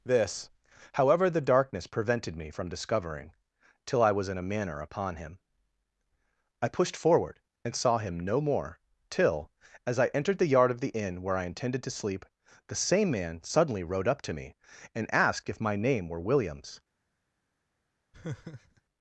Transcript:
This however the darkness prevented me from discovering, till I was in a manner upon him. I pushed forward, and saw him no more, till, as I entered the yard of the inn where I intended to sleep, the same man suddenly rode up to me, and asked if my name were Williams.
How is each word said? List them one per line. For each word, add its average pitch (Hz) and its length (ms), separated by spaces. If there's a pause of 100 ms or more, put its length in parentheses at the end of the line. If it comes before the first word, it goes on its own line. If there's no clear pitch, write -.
This 117 460 (440)
however 170 360
the 160 160
darkness 127 420
prevented 117 480
me 78 160
from 87 220
discovering, 82 640 (500)
till 120 200
I 104 80
was 98 180
in 92 80
a 90 80
manner 95 340
upon 90 360
him. 85 240 (1200)
I 117 80
pushed - 260
forward, 127 440 (260)
and 120 100
saw 117 220
him 92 220
no 101 200
more, 131 400 (300)
till, 87 400 (380)
as 120 100
I 120 140
entered 185 260
the 185 80
yard 127 240
of 120 120
the 131 80
inn 90 340
where 92 140
I 92 80
intended 127 360
to 127 100
sleep, 98 340 (420)
the 104 80
same 190 340
man 85 320
suddenly 135 400
rode 92 260
up 139 140
to 98 120
me, 67 200 (400)
and 113 180
asked 143 380
if 104 100
my 107 160
name 101 340
were 85 120
Williams. 90 580 (2250)